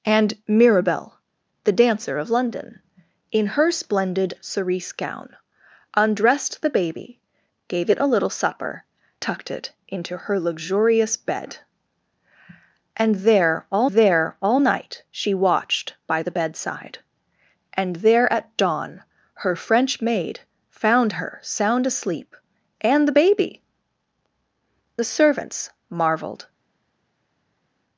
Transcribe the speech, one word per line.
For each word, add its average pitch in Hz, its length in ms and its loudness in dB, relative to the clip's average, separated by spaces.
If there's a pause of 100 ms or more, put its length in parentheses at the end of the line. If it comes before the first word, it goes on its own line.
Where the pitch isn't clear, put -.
And 214 280 2 (140)
Mirabelle, 214 720 4 (440)
the 208 80 4
dancer 208 460 2
of 214 140 -4
London, 240 480 -4 (520)
in 214 160 0
her 302 240 2
splendid 190 720 -2
cerise 185 500 -4
gown, - 380 -10 (680)
undressed 214 680 2
the 302 100 0
baby, 175 480 -4 (480)
gave 175 220 -4
it 208 100 2
a 285 80 0
little 214 220 2
supper - 560 -6 (360)
tucked - 280 -8
it - 220 -10 (160)
into 180 300 -8
her 196 220 -4
luxurious 196 760 0
bed! - 420 -8 (1400)
And 220 180 2
there 185 560 2
all 226 180 2
there 190 560 4
all 226 180 2
night - 520 -2
she - 240 -2
watched - 580 0 (140)
by 160 160 -2
the 170 80 -4
bedside. - 680 -8 (760)
And 185 220 -2
there 226 360 2
at - 240 -6
dawn 170 440 -2 (340)
her 185 200 -2
French 240 460 0
maid 220 400 -4 (300)
found 233 420 2
her - 300 -10
sound 240 420 -2
asleep, 190 500 -6 (460)
and 285 260 2
the 285 80 0
baby! 349 460 2 (1400)
The 233 60 0
servants - 680 0 (180)
marveled. 160 580 -4 (1500)